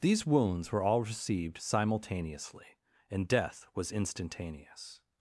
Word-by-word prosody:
These 210 +6 +4
wounds 100 - +3
were 105 - +2
all 110 +5 +4
received 105 -7 -3
simultaneously 105 -8 -2 0.3
and 95 -2 -2
death - - +1
was 90 -2 -3
instantaneous. 85 -6 -6
95 Hz, 115 wpm, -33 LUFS, 85-110 Hz, 0.3 s, These